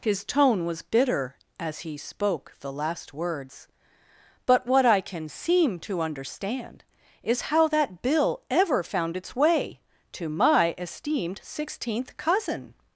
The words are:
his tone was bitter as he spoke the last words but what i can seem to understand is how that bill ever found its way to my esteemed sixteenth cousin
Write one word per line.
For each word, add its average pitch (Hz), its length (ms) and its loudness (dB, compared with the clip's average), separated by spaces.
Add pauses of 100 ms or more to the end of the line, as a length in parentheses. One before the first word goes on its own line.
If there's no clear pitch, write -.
his 202 220 0
tone 240 420 2
was 170 160 -4
bitter 196 540 0 (240)
as 156 220 -4
he 156 140 -8
spoke - 640 -4
the 139 120 -8
last 151 420 -6
words 147 540 -6 (800)
but 254 200 4
what 254 200 4
i 220 140 6
can 160 300 -6
seem 320 520 2
to 180 200 -4
understand 160 840 -6 (380)
is 247 200 0
how 320 260 4
that 302 340 0
bill 247 480 2
ever 302 340 2
found 165 320 -2
its - 200 -10
way 311 440 2 (340)
to 170 140 -6
my 175 500 2
esteemed 190 680 -4
sixteenth - 760 -6
cousin 320 560 -2 (220)